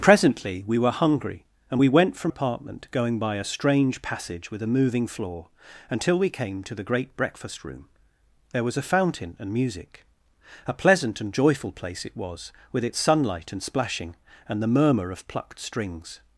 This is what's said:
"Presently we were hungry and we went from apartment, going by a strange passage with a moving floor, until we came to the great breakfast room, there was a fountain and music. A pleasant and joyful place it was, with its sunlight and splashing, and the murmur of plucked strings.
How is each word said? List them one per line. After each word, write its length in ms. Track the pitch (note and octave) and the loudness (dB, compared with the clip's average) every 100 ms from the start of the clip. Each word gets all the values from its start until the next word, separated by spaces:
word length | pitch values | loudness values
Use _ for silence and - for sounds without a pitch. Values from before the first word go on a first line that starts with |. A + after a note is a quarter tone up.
"Presently 600 | - G3+ E3 A#2 G#2 F#2 | 8 8 6 2 -6 -8
we 140 | G2 A#2 | 0 2
were 180 | A#2+ - | 2 4
hungry 480 | D#3+ D3 G2+ F#2 _ _ _ | 2 2 -2 -10 _ _ _
and 100 | B2+ | 4
we 120 | C3+ | 6
went 260 | C#3+ F#3+ | 6 4
from 180 | - E3+ | 0 -6
apartment, 600 | - C3 A#2+ C3+ G2+ - | -2 -4 -4 -8 -14 -6
going 260 | C3 A#2+ A#2 | -2 0 0
by 160 | A2 | -2
a 160 | G#2 G2+ | -2 -4
strange 520 | - C#3+ C#3 C3+ A#2+ | -2 2 4 2 0
passage 460 | - A2+ - E2+ - | -8 -8 -8 -12 -10
with 140 | G#2+ | -6
a 60 | A2 | 0
moving 400 | B2+ C3 A#2+ A2+ | 2 2 2 -2
floor, 400 | - G2 F2 - _ - - - | -4 -8 -8 -14 _ -20 -20 -6
until 260 | - - F3+ | -2 0 2
we 140 | F#3+ | 0
came 320 | - G#2+ G2 | -2 -6 -6
to 140 | F#2+ G#2+ | -8 -10
the 80 | |
great 320 | G2+ B2 C3+ - | -2 -2 -2 -6
breakfast 480 | G#2 - F#2 - | -6 -6 -14 -12
room, 240 | D2 C2 - _ _ _ _ _ _ | -12 -14 -18 _ _ _ _ _ _
there 100 | B2 | -4
was 140 | A#2+ C#3 | -2 -4
a 60 | |
fountain 520 | - F#3 F3+ - E2+ - | 0 2 2 -2 -10 -10
and 160 | G2 | -4
music. 540 | A2+ B2+ F#2 - - _ _ _ _ - - - | 0 -2 -4 -14 -20 _ _ _ _ -20 -12 -10
A 60 | |
pleasant 460 | - F3 F#3 A#2+ G#2 | 2 4 4 2 -4
and 140 | G#2+ | -4
joyful 380 | G2 D3 C#3+ G#2 | 4 4 4 -4
place 340 | - F#2 F2 - | -8 -10 -10 -12
it 100 | A2+ | -8
was, 360 | F#2 E2+ - - - | -10 -10 -14 -20 -6
with 140 | C3 | -4
its 160 | A#2 - | -2 0
sunlight 520 | - D#3 B2+ F2 - | 4 4 4 -2 -8
and 80 | G2 | -10
splashing, 540 | - C#3 A#2 - E2+ - _ - - | -4 -4 -4 -6 -10 -14 _ -20 -6
and 140 | G#2+ | -2
the 80 | A2+ | 2
murmur 400 | B2+ D3+ A#2 F2+ | 4 6 4 0
of 160 | F#2 - | -8 -8
plucked 320 | - - - | -10 -10 -14
strings. 600 | - B2+ G2+ E2+ - - _ | -8 -6 -6 -8 -14 -20 _